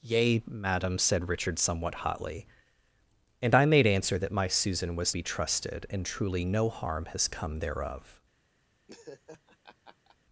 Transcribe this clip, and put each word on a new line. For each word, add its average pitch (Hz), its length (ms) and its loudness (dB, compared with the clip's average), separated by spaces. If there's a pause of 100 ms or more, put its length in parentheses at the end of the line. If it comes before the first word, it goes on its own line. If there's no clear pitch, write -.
"Yea, 113 440 4
madam," 92 500 -2
said 92 320 2
Richard, 85 300 -2
somewhat 85 360 -2
hotly, 80 520 -6 (920)
"and 120 140 2
I 135 120 8
made 147 200 8
answer 98 320 2
that 90 140 -2
my 95 160 0
Susan 87 480 0
was 87 180 0
be 87 120 -4
trusted, - 680 -4
and 95 160 -4
truly 90 400 -2
no 107 240 2
harm 82 380 -4
has - 200 -4
come 78 340 -6
thereof." 71 600 -6 (2000)